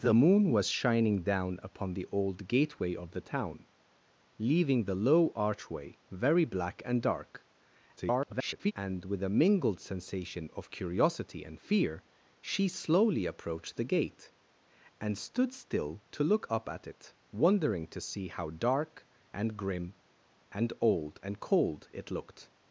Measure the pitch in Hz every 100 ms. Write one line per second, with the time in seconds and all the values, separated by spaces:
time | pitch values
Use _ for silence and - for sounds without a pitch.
0 | 123 113 151 202 196 110 95 - 127 117
1 | 110 101 87 98 92 90 - - 95 90
2 | 90 101 98 92 90 123 151 - 90 85
3 | 85 92 - 143 95 76 - _ _ _
4 | _ _ _ - 113 165 147 127 98 95
5 | 113 165 165 107 107 104 - 80 71 -
6 | _ 92 127 170 143 95 87 - - 123
7 | 120 80 - - _ _ _ _ _ -
8 | 92 123 143 104 - - 208 147 98 92
9 | 92 98 95 107 175 202 131 90 - 92
10 | - 95 87 87 78 - - - 90 92
11 | 156 - 95 - 78 82 - 214 104 78
12 | _ _ _ _ - - 196 - - 170
13 | 226 139 85 - - 82 - - 123 180
14 | 87 - - _ _ _ _ _ - _
15 | 107 101 - - 254 - - 101 73 95
16 | _ - 147 208 - 113 - 82 - -
17 | - _ _ 101 160 202 151 90 80 -
18 | - 104 92 - 82 82 117 135 156 -
19 | _ _ _ - 110 107 98 90 87 -
20 | _ _ _ _ _ 101 117 - 117 92
21 | 76 - 98 104 - 190 104 78 - -
22 | - 85 - - - _ _